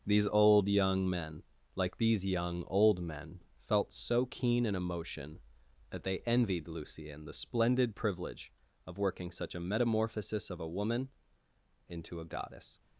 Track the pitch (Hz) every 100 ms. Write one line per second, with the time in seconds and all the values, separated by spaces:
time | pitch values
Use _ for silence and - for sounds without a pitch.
0 | 101 104 101 107 107 104 98 101 95 95
1 | 92 90 78 78 - _ _ - 92 -
2 | 113 107 95 90 87 87 85 95 107 90
3 | 87 73 76 90 - _ - 104 - -
4 | - 120 127 - 123 120 117 95 90 85
5 | 82 - 71 78 - - - _ - 92
6 | 95 95 - 120 104 90 78 80 71 -
7 | 76 73 76 - - 120 113 127 123 -
8 | 107 90 82 60 - _ _ _ - 90
9 | 98 - 87 - 85 90 87 107 120 110
10 | 107 - - 104 - 85 82 90 104 120
11 | 131 _ _ _ _ _ _ _ _ 87
12 | 82 85 80 - - - - - _